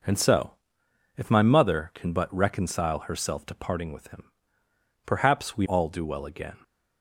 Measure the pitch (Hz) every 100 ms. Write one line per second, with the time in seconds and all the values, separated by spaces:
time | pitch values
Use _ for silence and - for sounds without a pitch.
0 | - 98 - 92 - _ _ _ _ _
1 | _ - - 110 110 147 110 78 80 -
2 | 87 87 82 92 101 - 87 - 80 76
3 | - 82 - 71 - - - 87 82 71
4 | - - - _ _ _ _ _ _ _
5 | - - 135 143 - - 98 92 80 87
6 | 78 71 71 - 78 - _ _ _ _